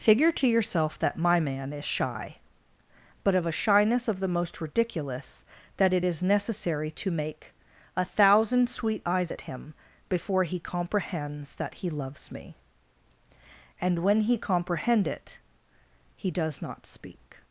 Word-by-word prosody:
Figure 255 Hz, +10 st, +6 dB
to 270 Hz, -, +2 dB
yourself 190 Hz, -10 st, +1 dB
that -, -, 0 dB
my 175 Hz, +1 st, +4 dB
man 135 Hz, -3 st, -3 dB
is 145 Hz, 0 st, -7 dB
shy 120 Hz, -5 st, -1 dB, 0.9 s
but 195 Hz, -2 st, +3 dB
of 180 Hz, -2 st, +2 dB
a 165 Hz, -, 0 dB
shyness 215 Hz, +7 st, +3 dB
of 210 Hz, -4 st, 0 dB
the 190 Hz, -, -1 dB
most 175 Hz, -2 st, -2 dB
ridiculous 155 Hz, -, -3 dB, 0.3 s
that 190 Hz, -1 st, +4 dB
it 180 Hz, -1 st, +2 dB
is 175 Hz, -3 st, 0 dB
necessary 185 Hz, -6 st, +1 dB
to 190 Hz, +4 st, -2 dB
make 155 Hz, -2 st, -5 dB, 0.4 s
a 185 Hz, -, +2 dB
thousand 215 Hz, +6 st, +5 dB
sweet 220 Hz, -4 st, -2 dB
eyes 180 Hz, 0 st, +1 dB
at -, -, -6 dB
him 140 Hz, +4 st, -9 dB, 0.4 s
before 185 Hz, +1 st, +1 dB
he 180 Hz, +1 st, -3 dB
comprehends 170 Hz, -5 st, -4 dB
that -, -, -5 dB
he 180 Hz, -, -4 dB
loves 145 Hz, -3 st, -6 dB
me. -, -, -11 dB, 1.2 s
And 180 Hz, -1 st, +1 dB
when 205 Hz, +5 st, +4 dB
he 235 Hz, +3 st, +3 dB
comprehend 180 Hz, +2 st, +1 dB
it, -, -, -6 dB, 0.8 s
he 185 Hz, -, -3 dB
does 160 Hz, -5 st, -2 dB
not -, -, -8 dB
speak. -, -, -12 dB
180 Hz, 150 wpm, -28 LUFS, 155-205 Hz, 1.2 s, Figure